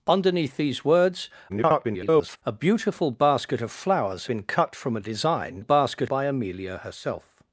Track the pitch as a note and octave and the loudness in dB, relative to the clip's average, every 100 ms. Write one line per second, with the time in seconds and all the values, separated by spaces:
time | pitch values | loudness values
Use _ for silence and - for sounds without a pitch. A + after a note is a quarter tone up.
0 | - G3 F#3 F3+ C#3+ - D3 B2 C#3 F3 | 4 4 4 0 -2 -2 -2 -2 2 4
1 | F#3 F3+ - - - G2 - D3+ A#2 G2 | 4 0 -14 -16 -8 0 4 4 0 -4
2 | - D#3+ C#3+ - - G#2 E3 A3+ - - | 2 2 2 -8 -8 -2 0 2 0 -2
3 | D#3+ A#2 D3 C#3 - A#2+ A2+ - F#3+ F#3 | -4 2 4 4 0 -4 -4 -6 0 2
4 | G#2 F#2 - A2+ F#2 - E3 - C#3 A2+ | 0 -4 -6 -6 -2 0 0 -2 -4 -4
5 | G2+ G#2+ D#3 D#3 D#2+ F2+ A2 D3 C3+ - | -6 -2 0 0 -4 -10 2 2 2 -2
6 | B2+ C3+ C#3 C3+ G2 F2+ F#2 F#2 G#2+ - | -4 -2 -2 -2 -4 -6 -8 -10 -12 -10
7 | C#3+ E2+ _ _ _ | -8 -8 _ _ _